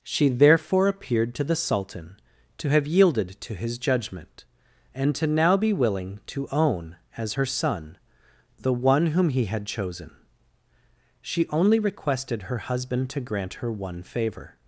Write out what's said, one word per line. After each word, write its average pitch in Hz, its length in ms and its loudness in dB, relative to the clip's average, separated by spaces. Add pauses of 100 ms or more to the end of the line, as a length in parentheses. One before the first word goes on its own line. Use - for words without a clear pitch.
She - 260 2
therefore 156 580 4
appeared 120 480 -2
to 147 80 -4
the 151 120 0
sultan 92 600 -4 (420)
to 151 120 -4
have 143 180 2
yielded 147 540 4
to - 140 -8
his 117 220 -4
judgment, 117 680 -4 (480)
and 139 220 0
to - 100 0
now 160 320 4
be 214 160 2
willing 101 540 0
to 139 240 -6
own 101 440 0 (220)
as 110 160 -4
her 135 140 -2
son 87 520 -4 (640)
the 131 120 0
one 131 340 4
whom 165 220 2
he 127 180 0
had 104 200 -4
chosen; 90 440 -6 (1080)
she - 280 -2
only 202 320 4
requested 135 600 -2
her 110 160 -4
husband 127 520 -4
to - 80 -6
grant 101 360 -4
her 117 180 -4
one 90 320 -6
favor. 110 520 -6 (100)